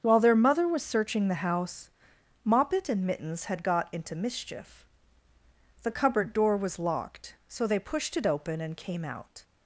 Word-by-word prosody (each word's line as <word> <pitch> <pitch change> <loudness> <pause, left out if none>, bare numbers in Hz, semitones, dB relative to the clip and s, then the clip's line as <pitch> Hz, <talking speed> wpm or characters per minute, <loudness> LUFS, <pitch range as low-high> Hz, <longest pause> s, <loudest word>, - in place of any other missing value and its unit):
While 225 -1 +7
their 235 0 +7
mother 280 +9 +5
was 325 -5 0
searching 215 -3 0
the 185 - 0
house, 175 0 -3 0.5
Moppet 280 - +3
and 200 -7 0
Mittens 165 -2 -4
had 185 -3 -5
got 175 -2 +1
into 165 -1 -8
mischief. 240 +9 -7 1.0
The 230 - -1
cupboard 230 -5 +1
door 215 -1 +4
was 195 -3 -4
locked, 170 -2 -5
so 235 - -3
they 210 -2 +2
pushed 310 - -4
it 330 - -2
open 160 +2 -1
and 160 0 -6
came 175 -1 -7
out. - - -11
205 Hz, 170 wpm, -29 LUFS, 175-235 Hz, 1.0 s, While